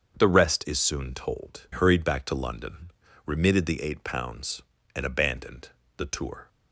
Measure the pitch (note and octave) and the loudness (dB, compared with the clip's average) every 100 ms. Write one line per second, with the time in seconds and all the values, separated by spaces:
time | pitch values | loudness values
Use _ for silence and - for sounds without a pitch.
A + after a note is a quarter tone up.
0 | _ - G#2 F#2 E2+ - - C#2 - D2 | _ 2 6 6 6 2 -2 -2 -2 -2
1 | C2 C2 - B1+ - - - - F#2 F2+ | -6 -8 -6 -6 -10 -18 -14 2 4 6
2 | D#2+ C#2 - C2+ B1 A1+ - - F2 _ | 2 -4 -4 -4 -4 -8 -12 -14 -18 _
3 | _ - - D2+ F2+ F#2+ E2 D#2+ D2+ D2 | _ -14 -6 4 6 6 2 -2 -4 -6
4 | - B1+ B1 A1 C#2 - _ _ _ - | -6 -6 -6 -10 -10 -10 _ _ _ -6
5 | C2+ C2 D2 B1 - - - _ _ - | -4 0 0 -2 -12 -16 -20 _ _ -10
6 | - - C#2+ - - _ _ | -8 -6 -8 -8 -18 _ _